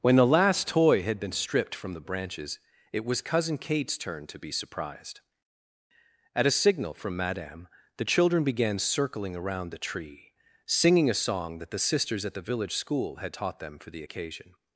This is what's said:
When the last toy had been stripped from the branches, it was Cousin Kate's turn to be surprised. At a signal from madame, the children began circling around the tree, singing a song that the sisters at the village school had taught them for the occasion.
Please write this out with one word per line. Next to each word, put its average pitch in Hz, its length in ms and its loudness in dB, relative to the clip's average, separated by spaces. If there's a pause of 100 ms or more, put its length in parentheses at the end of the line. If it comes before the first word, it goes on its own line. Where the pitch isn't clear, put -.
When 127 140 8
the 127 100 10
last 180 420 4
toy 151 360 6
had 104 160 -2
been 98 120 -6
stripped - 440 -2
from 92 180 -8
the 82 80 -8
branches, 92 560 -6 (340)
it 107 140 -4
was 120 160 -2
Cousin 160 380 0
Kate's 151 400 -2
turn 78 280 -8
to - 120 -16
be 78 120 -10
surprised. - 680 -8 (1120)
At 123 140 2
a 139 40 4
signal 147 440 0
from 92 200 -6
madame, 90 520 -6 (300)
the - 80 -4
children 175 380 4
began 113 360 0
circling 104 560 -2
around 92 340 -4
the 80 80 -10
tree, - 560 -10 (320)
singing 170 420 6
a 113 140 2
song 85 380 -2
that 82 100 -10
the 104 80 -6
sisters 110 480 -2
at 98 80 -6
the 95 80 -8
village 107 320 -4
school 113 440 -4
had 92 180 -8
taught 95 260 -6
them 76 180 -10
for - 120 -16
the 80 140 -10
occasion. 85 560 -10 (180)